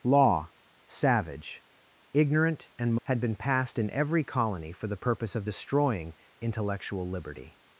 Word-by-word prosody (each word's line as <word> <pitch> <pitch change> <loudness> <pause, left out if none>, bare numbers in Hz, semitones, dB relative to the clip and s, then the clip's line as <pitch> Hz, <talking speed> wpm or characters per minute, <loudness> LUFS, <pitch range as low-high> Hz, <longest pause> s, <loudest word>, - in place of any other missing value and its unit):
Law, 125 - +5 0.4
savage, - - 0 0.5
ignorant 155 +2 +3
and 120 -1 +1
had 130 -3 0
been 115 -3 -1
passed 130 -2 0
in 105 -2 0
every 150 +3 +2
colony 110 - -2
for 100 +4 -7
the 105 -1 -4
purpose 115 0 -1
of 110 -4 -3
destroying 105 - 0 0.3
intellectual 100 -4 -3
liberty. 90 -8 -9
115 Hz, 130 wpm, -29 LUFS, 100-135 Hz, 0.5 s, Law